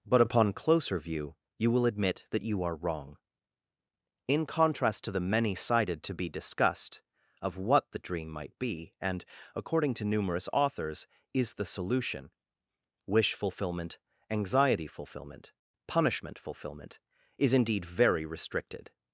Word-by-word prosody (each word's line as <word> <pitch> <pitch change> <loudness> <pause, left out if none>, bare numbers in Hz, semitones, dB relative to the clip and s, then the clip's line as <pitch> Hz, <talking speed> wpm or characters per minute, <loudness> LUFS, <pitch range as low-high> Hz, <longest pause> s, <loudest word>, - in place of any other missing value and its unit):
But 125 -1 +6
upon 115 -3 +5
closer 160 - +3
view 75 -2 -6 0.2
you 115 - +3
will 120 +1 +4
admit 105 -6 0
that 110 - -1
you 105 -5 -2
are 85 -1 -2
wrong. 75 -3 -5 1.1
In 150 +4 +3
contrast 155 -9 +2
to - - -3
the 95 - -1
many 105 +3 +2
sided 95 -5 +1
to - - -4
be - - -4
discussed, - - 0 0.4
of - - -4
what 130 +10 +3
the - - -6
dream 85 -3 -6
might 75 -1 -10
be 95 -11 -5
and, 95 -2 -3 0.3
according 150 -5 +1
to 110 - -5
numerous 100 -4 0
authors, 140 - 0 0.3
is 125 -4 0
the 100 - -3
solution 110 +7 -2 0.8
(wish 110 +2 +4
fulfillment, 90 -4 -4 0.3
anxiety 110 - +3
fulfillment, - - -13 0.3
punishment - - 0
fulfillment) - - -11 0.4
is 135 -3 +4
indeed 110 -7 +3
very 85 -1 +3
restricted. 80 +1 -6
105 Hz, 140 wpm, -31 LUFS, 85-120 Hz, 1.1 s, But